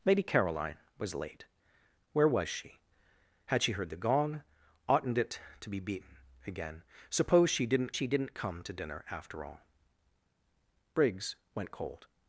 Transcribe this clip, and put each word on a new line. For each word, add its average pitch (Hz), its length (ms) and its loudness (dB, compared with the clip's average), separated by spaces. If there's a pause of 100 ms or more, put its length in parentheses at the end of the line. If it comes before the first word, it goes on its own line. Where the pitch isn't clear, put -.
Lady 196 200 6
Caroline 80 540 2 (200)
was 98 160 -4
late. 76 320 -8 (640)
Where 151 160 4
was 101 220 2
she? - 300 -10 (680)
Had 123 160 2
she - 120 0
heard 92 180 -4
the 87 120 -8
gong? 147 380 0 (480)
Oughtn't 131 280 2
it - 220 -2 (200)
to - 100 -12
be 98 100 -4
beaten 95 380 -8 (300)
again? 82 340 -8 (300)
Suppose 175 400 6
she 123 160 0
didn't 127 280 0
she 131 140 -4
didn't 135 260 -2
come 87 280 -6
to - 100 -10
dinner 78 380 -8
after 80 340 -10
all.. 73 160 -12 (1300)
Briggs 110 420 2 (180)
went 98 180 -6
cold. - 360 -8 (220)